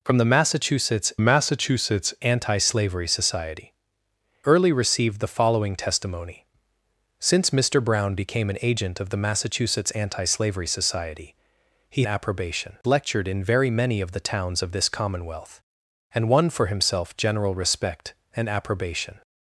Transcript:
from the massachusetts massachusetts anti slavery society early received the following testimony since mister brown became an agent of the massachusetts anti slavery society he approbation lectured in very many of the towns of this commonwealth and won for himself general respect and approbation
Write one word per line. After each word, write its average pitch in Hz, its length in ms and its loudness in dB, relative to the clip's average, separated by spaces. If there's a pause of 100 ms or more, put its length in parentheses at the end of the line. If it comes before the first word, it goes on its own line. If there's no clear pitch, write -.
from 127 140 2
the 117 80 4
massachusetts 135 960 2
massachusetts 123 1000 2
anti 120 360 0
slavery 92 500 0
society - 680 -4 (720)
early 175 260 6
received 117 480 2
the 107 80 -2
following 110 480 2
testimony 87 720 -6 (720)
since - 320 2
mister 135 300 2
brown 104 340 2
became 101 340 -2
an 95 140 -2
agent 110 380 -2
of 95 80 -4
the 104 80 -2
massachusetts 104 760 -2
anti 104 320 -4
slavery 92 460 -2
society 82 680 -6 (540)
he 135 160 -2
approbation 95 800 -4
lectured 117 420 0
in 95 160 -2
very 123 260 2
many 117 300 0
of 90 120 -4
the 101 100 -6
towns 90 400 -4
of 90 100 -6
this 98 160 -2
commonwealth 87 720 -6 (540)
and 113 160 2
won 156 180 6
for 113 200 0
himself 92 500 -2
general 104 360 0
respect 90 600 -4 (200)
and 117 140 -2
approbation 98 720 -4 (240)